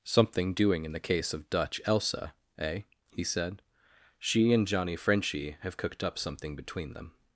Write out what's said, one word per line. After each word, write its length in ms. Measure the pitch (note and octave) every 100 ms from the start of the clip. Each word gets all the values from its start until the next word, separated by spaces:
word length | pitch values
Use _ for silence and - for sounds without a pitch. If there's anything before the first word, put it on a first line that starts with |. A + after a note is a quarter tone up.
"Something 520 | - - A2 - F#2
doing 280 | F2+ G#2 E2+
in 100 | D#2
the 60 | D#2
case 340 | - F2 D#2
of 160 | D#2+ -
Dutch 300 | F2+ D#2+ -
Elsa, 480 | - A2 - - F2 _ _ -
eh?" 240 | D#2 F2+ - _ _
he 100 | G2
said; 380 | F2 F2+ F2 G2+ _ _ _ _ _ _
"she 340 | - A2+ A2+
and 160 | A#2 G2
Johnny 280 | G2 F2
Frenchy 640 | E2+ - G2+ - D2+ D2 C#2+
have 180 | - -
cooked 260 | - -
up 140 | F#2+ -
something 380 | D#2+ C#2+ D2+
between 380 | C#2+ - - D2+
them." 200 | - E2 _ _